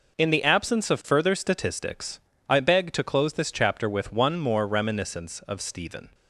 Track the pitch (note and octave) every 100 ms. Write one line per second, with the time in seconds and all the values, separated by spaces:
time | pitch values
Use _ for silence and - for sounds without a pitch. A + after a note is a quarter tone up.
0 | _ - D#3+ D#3 C#3+ D#3+ - A3+ - D3+
1 | - D3 F3+ F#3+ - F#3 F#2 - - -
2 | - - _ _ - C#3 C3 F3+ F3 -
3 | - C#3 D3+ - D#3 - G#2+ - A2 G2+
4 | - G#2+ C3 F3 C#3 G#2+ G#2 G#2 A2 G#2
5 | - F2 E2+ - - G2+ - - E2 -
6 | - _